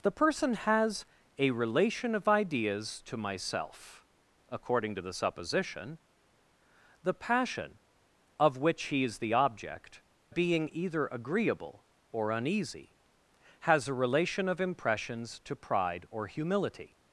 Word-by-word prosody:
The 200 - +3
person 305 -3 +3
has 220 0 +2 0.3
a 135 -1 +4
relation 195 - +2
of 210 -3 -3
ideas 115 - +2
to 130 - -9
myself, 100 -4 -5 0.5
according 115 -4 -1
to 95 - -5
the 95 0 -9
supposition; 150 - -2 1.0
the 185 - +1
passion, 250 - -1 0.6
of 150 -3 +6
which 165 +4 +2
he 140 -3 +1
is 110 -7 -3
the 115 0 0
object, 115 -7 0 0.3
being 170 -3 +2
either 165 -4 -1
agreeable 135 - -2 0.3
or 110 -1 -1
uneasy, 145 - -3 0.6
has 155 -4 +5
a 135 - -2
relation 150 +10 +2
of 185 0 -1
impressions 115 - -2
to - - -6
pride 90 -1 -1
or 110 -2 -5
humility. 170 - -3
145 Hz, 125 wpm, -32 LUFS, 115-190 Hz, 1.0 s, of